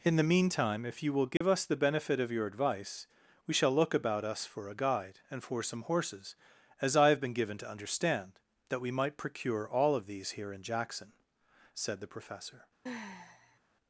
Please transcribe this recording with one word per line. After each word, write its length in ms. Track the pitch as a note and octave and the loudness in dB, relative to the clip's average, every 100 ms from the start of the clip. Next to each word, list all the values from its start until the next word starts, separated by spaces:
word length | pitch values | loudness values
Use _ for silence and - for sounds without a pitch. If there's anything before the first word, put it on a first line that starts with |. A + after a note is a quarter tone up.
"In 120 | E3+ | 4
the 80 | D#3+ | 4
meantime, 600 | D#3 F3+ F#3 E3 A#2 G#2+ | 6 6 4 2 0 0
if 200 | A#2+ - | -4 -4
you 100 | D3 | -2
will 140 | C#3 C3 | 0 0
give 200 | E3 F3 | 2 2
us 160 | F#3 | 2
the 120 | - | 0
benefit 440 | C#3 C#3+ D3+ - C3+ | 2 2 2 0 0
of 120 | A#2+ | 2
your 160 | A#2 G#2 | 0 -2
advice, 580 | G2+ C#3 G2 G2+ - - _ _ _ | 0 0 0 -8 -12 -16 _ _ _
we 80 | - | -2
shall 180 | D#3 C3 | 2 4
look 220 | C#3 D#3+ | 4 4
about 320 | D3+ A#2 G#2+ | 2 0 0
us 220 | G#2+ G#2+ - | -2 -6 -8
for 200 | - G2+ | -10 -10
a 80 | |
guide 440 | G#2 C3+ A#2 F#2+ - _ | -2 0 0 -4 -18 _
and 140 | C3 | -12
for 180 | - A#2+ | -6 -4
some 220 | A2 A#2+ | -4 -8
horses, 520 | A#2 E3+ - G2 G2 - _ _ _ _ | -2 -2 -2 -10 -16 -20 _ _ _ _
as 160 | C3+ D3 | 2 8
I 120 | D3 | 8
have 120 | D3 | 6
been 120 | C3 | 2
given 260 | A#2+ G#2+ G#2 | 0 -2 -2
to 100 | A2+ | -8
understand 720 | G#2+ G#2 - E3+ B2+ F#2+ _ _ _ _ | -10 -8 -2 0 0 -2 _ _ _ _
that 120 | C3 | -4
we 80 | B2 | -2
might 280 | C3 C#3 D3 | 0 -2 -2
procure 520 | D3+ - C3 A2 G#2+ | -10 -4 -2 -2 0
all 240 | B2 D3 | 2 4
of 140 | C3+ G2 | 2 -2
these 240 | G2+ F#2 | -10 -8
here 200 | - G2+ | -8 -8
in 120 | G2 | -8
Jackson," 500 | F#2+ A2+ A2+ - G2+ _ _ _ _ _ - | -4 -4 -4 -8 -14 _ _ _ _ _ -20
said 240 | - - G2+ | -8 -6 -6
the 80 | G2+ | -10
Professor. 580 | A2+ - G2+ - B2+ - _ B3+ A#3 G#3 F#3 E3+ - _ _ _ _ | -12 -12 -12 -12 -18 -20 _ -12 -10 -12 -16 -20 -20 _ _ _ _